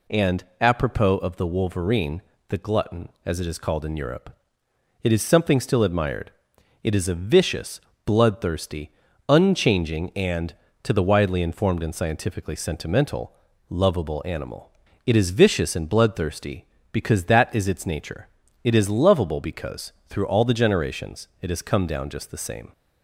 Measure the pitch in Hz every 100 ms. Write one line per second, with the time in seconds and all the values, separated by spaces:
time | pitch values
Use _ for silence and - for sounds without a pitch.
0 | _ 107 95 90 - _ 117 120 123 -
1 | 98 95 92 87 87 90 92 90 87 120
2 | 76 85 _ _ _ 101 104 107 - 87
3 | 82 _ 95 90 85 82 - 78 78 78
4 | 65 62 - - _ _ _ _ _ _
5 | 120 110 - 165 165 135 - 127 101 87
6 | 76 55 - _ _ _ _ _ 113 101
7 | 90 85 95 180 180 - - - _ _
8 | - 107 117 95 92 78 - 76 73 _
9 | _ _ - 147 196 185 131 95 78 80
10 | 87 98 92 85 82 - _ _ - 104
11 | 90 104 101 90 85 - 101 87 80 -
12 | 85 76 - - - 78 - 80 78 104
13 | 147 58 62 _ _ _ _ 90 95 87
14 | 78 76 87 82 64 53 - _ _ _
15 | - 113 90 98 185 - 82 90 80 107
16 | 113 - 78 - 80 67 _ _ _ 113
17 | - 107 85 113 127 113 98 90 98 76
18 | - - - _ _ _ 123 113 101 107
19 | 175 175 87 73 80 - 60 - - _
20 | _ - 95 101 120 117 113 95 67 -
21 | 50 - - _ 90 85 - 107 87 73
22 | 71 71 - - - 57 - _ _ _